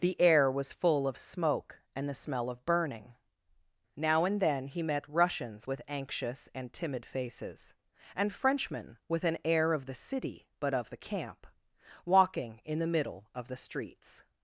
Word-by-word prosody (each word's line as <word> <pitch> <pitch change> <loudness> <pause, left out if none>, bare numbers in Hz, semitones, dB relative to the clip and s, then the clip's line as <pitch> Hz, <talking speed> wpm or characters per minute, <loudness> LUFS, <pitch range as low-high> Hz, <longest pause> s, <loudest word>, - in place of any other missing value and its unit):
The 180 0 0
air 155 -6 +7
was 140 +1 0
full 150 -6 +2
of 135 - -2
smoke 160 -5 0
and 140 +2 -3
the 140 - -3
smell 125 -3 +2
of 125 0 -9
burning. 145 -10 -1 0.8
Now 160 +2 +3
and 205 +2 0
then 145 -8 +1
he 140 +5 -5
met 150 -2 -2
Russians 140 -9 0
with 135 0 -4
anxious 135 -3 -2
and 130 -2 -8
timid 140 -7 -4
faces, 125 -3 -2 0.4
and 200 +1 +1
Frenchmen 265 - -1
with 165 +1 0
an 165 0 +2
air 160 0 +3
of 135 -3 -3
the 135 - -7
city 265 - +1
but - - 0
of - - -1
the - - -10
camp, - - -7 0.6
walking 180 -12 +4
in 155 0 -4
the 165 0 0
middle 145 - -2
of 125 0 -8
the 130 - -7
streets. - - -1
145 Hz, 170 wpm, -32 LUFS, 130-170 Hz, 0.8 s, air